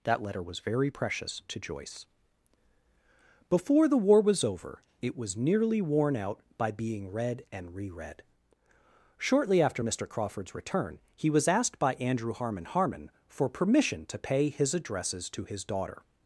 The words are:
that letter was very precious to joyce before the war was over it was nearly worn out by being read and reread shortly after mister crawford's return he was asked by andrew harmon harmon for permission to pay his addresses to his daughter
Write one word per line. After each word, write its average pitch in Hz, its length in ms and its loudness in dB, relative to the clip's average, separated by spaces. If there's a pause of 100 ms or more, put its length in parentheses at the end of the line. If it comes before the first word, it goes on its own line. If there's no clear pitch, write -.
that 120 180 2
letter 101 200 -6
was 87 180 -10
very 127 300 -2
precious - 640 -6
to - 100 -10
joyce - 480 -12 (1400)
before 285 400 4
the 277 80 4
war 208 240 8
was 196 240 2
over 92 380 -6 (180)
it 123 160 -4
was 104 200 -6
nearly 214 440 2
worn 147 360 2
out 101 260 -4 (140)
by 110 160 0
being 107 360 -6
read 117 320 -4 (120)
and 87 200 -12
reread 85 480 -10 (960)
shortly 208 440 4
after 131 220 2
mister 113 240 -4
crawford's 104 500 -6
return - 440 -4 (160)
he 156 160 0
was 147 160 4
asked 208 320 2
by 139 160 2
andrew 123 380 0
harmon 110 320 -4
harmon 90 440 -2 (180)
for 135 220 -2
permission 185 560 2
to - 140 -10
pay 139 320 0
his 139 240 0
addresses 95 560 -6
to 101 140 -8
his 101 200 -10
daughter 95 380 -6 (240)